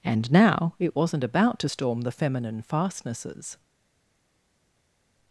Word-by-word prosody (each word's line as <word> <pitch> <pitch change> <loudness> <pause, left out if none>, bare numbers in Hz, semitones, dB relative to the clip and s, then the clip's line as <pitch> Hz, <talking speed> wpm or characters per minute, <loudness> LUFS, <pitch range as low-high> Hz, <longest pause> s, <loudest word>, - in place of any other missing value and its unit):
And 115 +3 -2
now 180 -2 +6
it 165 -5 -2
wasn't 160 -2 -1
about 225 - +2
to 150 - -2
storm 125 -4 -3
the 125 0 -4
feminine 120 -6 -4
fastnesses! 155 -4 -6
145 Hz, 115 wpm, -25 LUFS, 120-170 Hz, -, now